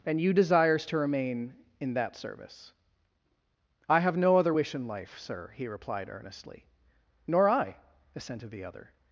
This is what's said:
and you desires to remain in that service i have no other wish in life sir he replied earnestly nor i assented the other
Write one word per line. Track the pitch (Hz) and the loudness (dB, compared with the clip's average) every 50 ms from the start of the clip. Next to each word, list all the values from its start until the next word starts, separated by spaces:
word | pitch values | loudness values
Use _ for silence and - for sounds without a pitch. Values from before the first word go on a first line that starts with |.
| _ | _
and | 160 156 160 | -2 0 2
you | 170 190 190 | 2 4 4
desires | 190 190 160 180 165 165 160 156 151 - | 4 4 6 6 6 6 6 4 2 0
to | - 165 | -2 -2
remain | 156 147 143 143 135 131 127 123 120 120 127 - - _ _ _ _ | -2 0 0 0 0 -2 -2 -4 -4 -6 -8 -12 -20 _ _ _ _
in | 147 131 120 | -6 -2 -2
that | 127 117 101 - | -2 -2 -2 -6
service | - - 107 - - 101 - - - - - _ _ _ _ _ _ _ _ _ _ _ _ _ _ _ _ _ _ _ _ _ _ _ - | -10 -12 -12 -12 -12 -16 -20 -20 -20 -20 -20 _ _ _ _ _ _ _ _ _ _ _ _ _ _ _ _ _ _ _ _ _ _ _ 2
i | 156 165 | 4 4
have | 175 180 160 | 4 2 2
no | 180 180 185 185 | 4 4 6 6
other | 185 170 170 | 6 6 4
wish | 156 156 143 - - | 2 2 0 -2 -4
in | 139 123 | -8 -8
life | 117 107 101 95 - - - | -6 -8 -10 -10 -12 -16 -18
sir | - - 113 90 87 101 - | -12 -10 -10 -10 -10 -14 -10
he | - 131 117 | -10 -8 -8
replied | 104 101 - - 110 98 95 - | -8 -10 -8 -6 -6 -6 -6 -8
earnestly | 98 101 - 95 95 - - - - - _ _ _ _ _ _ _ _ _ _ _ _ _ | -12 -14 -14 -16 -16 -16 -18 -18 -18 -20 _ _ _ _ _ _ _ _ _ _ _ _ _
nor | - 165 180 196 202 | 0 2 2 4 4
i | 233 - - 95 90 - _ _ _ _ _ _ _ | 2 0 -2 -4 -8 -18 _ _ _ _ _ _ _
assented | 131 - - 123 107 - 110 | -14 -12 -10 -12 -12 -12 -14
the | 113 101 92 | -12 -12 -12
other | 90 - 50 - - _ _ _ _ | -12 -12 -16 -20 -20 _ _ _ _